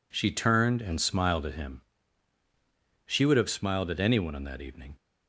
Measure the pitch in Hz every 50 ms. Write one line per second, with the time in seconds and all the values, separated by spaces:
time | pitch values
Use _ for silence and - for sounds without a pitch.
0 | _ _ - - - 104 - - - 117 113 113 117 120 123 117 113 95 82 80
1 | - - - 95 92 90 85 82 73 76 69 78 73 67 65 64 _ _ _ _
2 | _ _ _ _ _ _ _ _ _ _ _ _ _ _ _ _ _ _ _ _
3 | _ - - - 135 147 147 123 104 - - - 104 98 95 95 95 85 85 78
4 | 95 110 127 110 87 80 73 71 69 71 67 65 71 67 - - - 69 71 _
5 | _ _ _ _ _